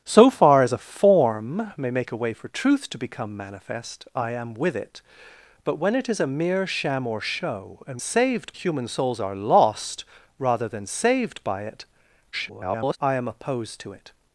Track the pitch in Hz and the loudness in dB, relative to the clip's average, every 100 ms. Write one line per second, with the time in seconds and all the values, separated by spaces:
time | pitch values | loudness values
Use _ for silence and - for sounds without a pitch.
0 | - - 254 - 160 139 123 117 - - | 6 8 8 8 8 8 6 0 -6 4
1 | 202 190 120 107 110 180 214 - 131 127 | 6 8 6 0 -6 -6 -8 -6 -4 -2
2 | 123 117 117 110 - - 269 277 - - | -4 -4 -4 -4 -12 -2 0 0 -2 -10
3 | 123 - 107 104 98 98 - 117 - - | -10 -8 -8 -8 -12 -14 -8 -8 -8 -18
4 | - 131 117 120 117 110 175 117 - - | -10 -6 -4 -6 -8 -4 -2 -2 -8 -14
5 | _ - - - _ _ - 147 180 254 | _ -20 -20 -20 _ _ -6 -2 0 0
6 | 247 202 151 139 170 190 185 - 156 135 | -2 -2 -2 0 0 -2 -2 -4 -4 -4
7 | 123 107 - - 170 107 98 95 - 120 | -4 -4 -6 -6 -6 -8 -10 -18 -14 -10
8 | - 233 262 240 - - 180 147 117 - | -2 0 2 0 -6 -6 -4 -4 -4 -2
9 | 131 113 98 98 107 185 113 104 - - | -2 -2 -4 -4 4 6 6 2 -10 -12
10 | - - _ _ 131 117 113 107 98 - | -16 -20 _ _ 0 0 -2 -8 -10 0
11 | 233 262 220 - - 98 107 - - _ | 2 2 -2 -6 -4 -4 -6 -12 -20 _
12 | _ _ _ - - 101 92 113 135 - | _ _ _ -10 -10 -8 -4 -2 -2 0
13 | 139 131 123 - - 127 110 - 101 95 | 0 0 -4 -8 -6 -6 -6 -10 -14 -14
14 | - _ _ | -20 _ _